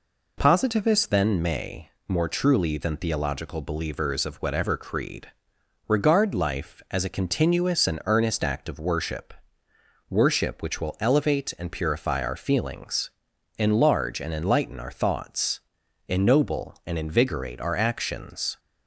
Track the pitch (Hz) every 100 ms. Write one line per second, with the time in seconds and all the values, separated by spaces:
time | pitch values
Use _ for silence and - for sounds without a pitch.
0 | _ _ _ - 233 175 254 226 208 214
1 | - 101 101 87 85 - 95 - - _
2 | - 90 82 - 143 123 85 76 82 78
3 | 82 76 73 71 82 80 73 78 80 73
4 | 76 69 78 69 73 73 85 76 - 76
5 | 50 50 - _ _ _ _ _ - 107
6 | 147 175 214 117 76 69 - - - 95
7 | 95 - 92 - 160 175 180 170 - 80
8 | - 110 113 - 73 67 - 76 80 82
9 | - - - - _ _ _ _ _ _
10 | _ 95 143 - 71 - 80 - 78 -
11 | 110 147 151 143 - - 85 - 82 76
12 | - 67 62 - - 135 69 50 - -
13 | - _ _ _ _ - 107 107 147 95
14 | 60 57 76 78 85 131 - 62 65 -
15 | 104 67 50 - - - _ _ _ _
16 | - 90 101 147 117 71 - - - 82
17 | 78 87 131 73 65 62 71 85 113 -
18 | - 55 55 - - - _ _